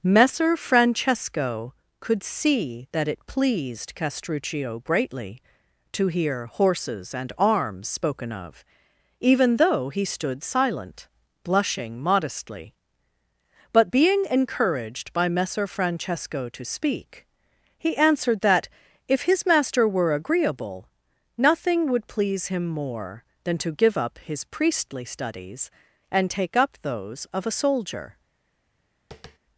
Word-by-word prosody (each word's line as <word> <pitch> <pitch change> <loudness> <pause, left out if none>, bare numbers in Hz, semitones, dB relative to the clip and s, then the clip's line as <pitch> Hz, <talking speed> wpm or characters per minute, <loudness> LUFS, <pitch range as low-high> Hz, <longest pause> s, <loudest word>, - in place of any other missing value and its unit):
Messer 260 - +6
Francesco 225 - +2 0.2
could 225 -4 -1
see 155 - -1
that 155 -2 -1
it 150 - -5
pleased 190 - -2
Castruccio 145 -5 -5
greatly 130 - -2 0.5
to 195 - +1
hear 150 -9 -2
horses 120 - -1
and 125 -1 -6
arms 180 - +1
spoken 135 -8 -3
of, 90 -8 -12 0.5
even 255 -1 +5
though 305 - +3
he 200 +7 -2
stood 145 -7 -4
silent, 240 - -2 0.4
blushing 150 - 0
modestly; 190 +6 -1 1.0
but 225 -1 +6
being 370 +10 +5
encouraged 160 - -1
by 175 +1 +2
Messer 185 +3 -1
Francesco 170 -7 -3
to 125 +1 -12
speak, 310 - -4 0.5
he 325 0 -1
answered 280 -8 +4
that, 190 -4 +4 0.4
if 265 0 +1
his 370 +1 +3
master 295 -9 +5
were 180 -6 +2
agreeable, 145 - -2 0.5
nothing 325 +3 +3
would 240 -3 0
please 195 -4 -2
him 180 -2 -3
more 115 - -7 0.2
than 170 -1 -1
to 165 -1 -4
give 225 +5 +4
up 120 - -3
his 145 -3 -7
priestly 310 - -1
studies 115 -4 -8 0.4
and 190 -1 +1
take 190 -1 -3
up 260 +3 +3
those 120 -3 -6
of 190 0 -4
a 225 - -2
soldier. 265 -4 -2
180 Hz, 120 wpm, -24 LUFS, -, 1.0 s, Messer